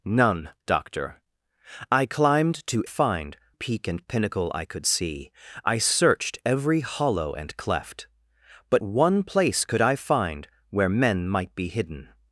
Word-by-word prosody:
"None, 105 -7 +2 0.2
Doctor. - - -3 0.7
I 130 +1 +5
climbed 150 +2 +2
to 115 -4 0
find 75 -3 -1
peak 115 -3 -6
and 85 -1 -6
pinnacle 110 -2 -2
I - - -4
could - - -9
see. 75 -5 0 0.3
I 115 +3 +2
searched 110 - +4
every 140 +7 +2
hollow 115 - -2
and 75 -1 -11
cleft. - - -5 0.6
But - - +4
one 160 - +3
place 195 -1 +2
could 115 - 0
I 135 - +5
find 90 - -1 0.2
where 100 -2 +1
men 100 -5 +2
might 95 -1 -2
be 90 -2 -4
hidden." 80 -9 -7
110 Hz, 140 wpm, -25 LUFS, 90-140 Hz, 0.7 s, I